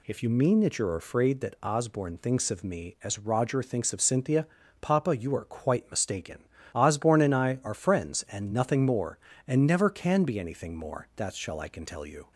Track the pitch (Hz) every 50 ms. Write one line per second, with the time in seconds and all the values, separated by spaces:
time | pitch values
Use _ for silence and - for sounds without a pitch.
0 | _ - 107 - - 113 117 123 135 170 214 220 214 165 - - 113 90 85 82
1 | - - - 120 123 131 139 131 120 101 - _ - 104 107 117 120 110 - 107
2 | 95 87 85 85 - 117 127 127 - - 110 90 - 95 87 85 85 87 - _
3 | - 104 - 104 104 110 110 110 120 117 - 135 120 - - 120 113 - - -
4 | - - 131 131 127 - 151 156 156 _ _ _ _ - _ _ - - 151 151
5 | - 180 156 117 110 139 139 - - _ - - - 135 123 120 - _ - -
6 | - - 101 92 - - - - - _ _ - - - - 117 127 156 151 143
7 | - 160 156 156 151 143 139 131 131 131 131 131 - 107 104 - - 185 202 151
8 | 85 71 - - - - - 101 104 98 101 123 127 - 147 135 135 131 123 104
9 | 85 80 82 _ _ - - - _ - 127 131 139 147 170 175 208 196 202 -
10 | - 175 185 196 185 139 110 101 90 82 80 - - 82 82 80 78 78 73 73
11 | - _ _ - 107 95 - - - - 80 78 76 76 - - 78 - 90 80
12 | 73 76 76 73 73 _ _